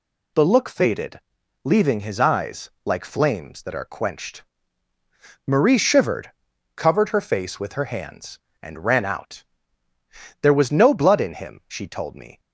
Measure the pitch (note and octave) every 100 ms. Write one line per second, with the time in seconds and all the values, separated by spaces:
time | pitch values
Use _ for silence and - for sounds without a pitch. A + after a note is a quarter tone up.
0 | _ _ _ - D#3 B3 - - A#2+ F#2
1 | D2+ - _ _ _ _ C3 G#3+ D#3 G#2+
2 | G2+ G2 C#3+ A#2 C2+ - - _ - F#2
3 | - - D3+ G2+ C#2 - - D#2 C2 -
4 | G#2+ E2 - - _ _ _ _ _ _
5 | _ _ - _ - C3+ F#3+ C4 - D4
6 | B2+ B1 - _ _ _ _ - D#3+ E3
7 | G#3+ G#3 - G2+ F#2 - G2+ - C#3 G#2+
8 | D2 - - - _ _ D#2+ D2+ F#2+ B2+
9 | G2 F#2+ - - _ _ _ _ _ _
10 | _ - - _ D3 C#3+ C3 D3+ B3 G#3+
11 | C#3 F3+ F#2+ D#2 D#2+ G#1 _ - - -
12 | D2+ C#2 A#1 - _